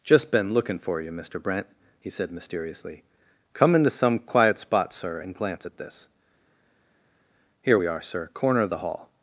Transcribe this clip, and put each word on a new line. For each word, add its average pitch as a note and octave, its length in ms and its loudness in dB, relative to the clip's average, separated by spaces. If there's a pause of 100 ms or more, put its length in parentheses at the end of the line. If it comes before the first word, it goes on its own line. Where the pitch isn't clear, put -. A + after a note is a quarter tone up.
"Just - 280 6
been G#2 220 0
looking A2 260 0
for E2+ 200 -4
you, D#2+ 120 -8
Mister E2+ 260 -12
Brent!" F#2+ 300 -4 (320)
he G#2 100 -12
said F#2 220 -6
mysteriously. E2 720 -10 (500)
"Come E3+ 220 4
into D3+ 160 4
some A#2+ 260 2
quiet A2+ 400 2
spot, - 360 -2
sir, E2+ 260 -8
and F#2 160 -12
glance F#2+ 320 -6
at F2 100 -14
this. - 320 -14 (1500)
Here A#2 160 6
we F#2 100 2
are, E2 140 -2
sir, E2+ 280 -8
corner B2+ 340 0
of F#2+ 100 0
the F2 80 -4
hall." E2 320 -8 (120)